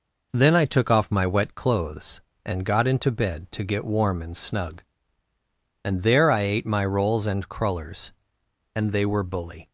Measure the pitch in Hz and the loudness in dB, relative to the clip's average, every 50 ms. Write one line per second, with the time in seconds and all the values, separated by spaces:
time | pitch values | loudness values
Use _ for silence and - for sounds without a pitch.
0 | _ _ _ _ _ _ - 120 131 151 165 175 156 139 - 131 120 - 117 110 | _ _ _ _ _ _ 0 4 4 6 6 4 2 4 2 0 4 4 4 4
1 | 104 - 104 98 92 92 92 101 104 - - - - 131 120 95 82 76 76 76 | 4 2 0 0 2 2 2 0 0 0 -6 -2 0 0 2 2 -2 -4 -8 -10
2 | - - - - _ _ _ _ _ - 95 95 92 107 104 110 117 127 131 127 | -10 -10 -10 -10 _ _ _ _ _ -6 -4 -4 -2 0 2 2 2 2 0 0
3 | - 139 117 - 117 95 85 80 82 - - - 104 92 101 104 - 110 107 107 | 0 -2 0 0 -2 -2 -2 -8 -12 -12 -8 -8 -4 -2 -2 -2 -2 0 2 2
4 | 107 101 92 85 82 82 85 - - - - 104 90 80 82 82 _ _ _ _ | 2 2 0 -2 -6 -6 -6 -6 -4 -4 -2 -4 -4 -4 -8 -14 _ _ _ _
5 | _ _ _ _ _ _ _ _ _ _ _ _ _ _ _ _ _ 98 98 90 | _ _ _ _ _ _ _ _ _ _ _ _ _ _ _ _ _ -2 -2 2
6 | 90 113 120 139 165 156 127 104 101 101 104 110 - 110 107 101 98 98 98 101 | 2 4 4 6 4 4 2 2 0 0 -2 -2 -2 0 0 0 0 0 0 0
7 | 98 104 113 113 104 107 98 98 95 _ - - 113 104 90 85 78 80 90 - | 0 2 0 0 0 -2 -2 -2 -4 _ -4 -2 -2 -2 -2 -4 -6 -10 -10 -12
8 | - - - _ _ _ _ _ _ _ _ _ _ _ _ 110 107 104 98 101 | -12 -14 -14 _ _ _ _ _ _ _ _ _ _ _ _ -2 -2 0 0 0
9 | 104 101 104 104 98 92 92 90 85 85 - 98 - _ | 0 0 0 -2 -2 -2 -4 -6 -6 -8 -12 -16 -18 _